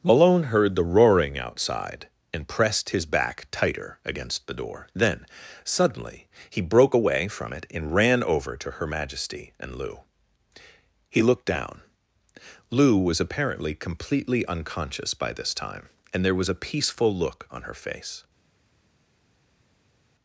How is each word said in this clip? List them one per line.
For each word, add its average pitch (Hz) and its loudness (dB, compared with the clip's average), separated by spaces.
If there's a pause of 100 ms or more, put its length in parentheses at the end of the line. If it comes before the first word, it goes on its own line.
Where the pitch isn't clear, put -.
Malone 165 6
heard 107 2
the 90 2
roaring 85 6
outside, 58 -6 (260)
and 78 -6
pressed - 0
his 82 -2
back 67 -2
tighter - -4
against 69 -8
the 67 -10
door. 58 -10
Then, 92 0 (400)
suddenly, - -2 (200)
he - -4
broke 117 6
away 92 2
from - -10
it 73 -12
and 78 -4
ran 120 4
over 71 0
to - -8
Her 82 -6
Majesty 76 -8
and 64 -12
Lou. 64 -10 (1080)
He - 2
looked 120 4
down. 62 -4 (880)
Lou 123 6
was 87 2
apparently 87 -4
completely 117 -4
unconscious 80 -6
by 60 -6
this - -8
time, 50 -10 (240)
and 92 -2
there 95 2
was 92 0
a 87 -4
peaceful 117 0
look 82 -4
on 64 -14
her - -14
face. - -12 (2000)